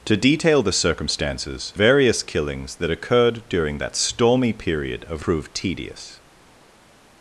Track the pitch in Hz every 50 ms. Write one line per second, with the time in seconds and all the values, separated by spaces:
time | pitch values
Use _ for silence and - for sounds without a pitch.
0 | _ - 107 95 117 131 156 151 - 165 151 139 113 101 87 - - 87 78 -
1 | 78 71 - - 78 71 69 64 - 71 67 64 - - - 90 104 113 135 143
2 | 135 117 98 - - - - 90 76 73 69 67 67 65 - - 87 78 82 -
3 | - - 123 120 120 120 113 113 - - - 87 78 76 73 71 69 60 - -
4 | - - - - 120 117 123 127 127 117 104 - - 92 80 76 69 65 60 -
5 | - - 85 76 - - 87 76 69 - - - - 98 80 67 60 50 - -
6 | - - - - _ _ _ _ _ - _ - _ - _ _ _ _ _ _
7 | _ _ _ _